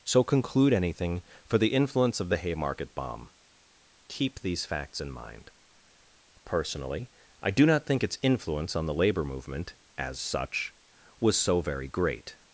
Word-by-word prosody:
So 125 Hz, -, +6 dB
conclude 135 Hz, 0 st, +4 dB
anything 90 Hz, -2 st, 0 dB, 0.2 s
for 115 Hz, -, +3 dB
the 110 Hz, +2 st, +3 dB
influence 130 Hz, -3 st, +3 dB
of 90 Hz, -, -4 dB
the -, -, +3 dB
Haymarket 85 Hz, -4 st, -4 dB
bomb, -, -, -8 dB, 0.8 s
keep 135 Hz, -1 st, -3 dB
these 90 Hz, -3 st, -2 dB
facts -, -, -5 dB
in 70 Hz, -, -7 dB
mind. 65 Hz, -, -15 dB, 0.9 s
Personally -, -, -3 dB, 0.3 s
I 95 Hz, -, +2 dB
do 135 Hz, +10 st, +7 dB
not 155 Hz, -2 st, +5 dB
think 135 Hz, -3 st, +1 dB
its -, -, -1 dB
influence 85 Hz, -, 0 dB
on 80 Hz, -1 st, -1 dB
the 75 Hz, -, -2 dB
labor 85 Hz, +1 st, +3 dB
movement, 65 Hz, -2 st, -8 dB, 0.2 s
as 65 Hz, -2 st, -5 dB
such, -, -, -3 dB, 0.5 s
was -, -, +5 dB
so 90 Hz, 0 st, +4 dB
very 70 Hz, -3 st, -5 dB
great. -, -, -2 dB
90 Hz, 155 wpm, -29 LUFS, 75-130 Hz, 0.9 s, do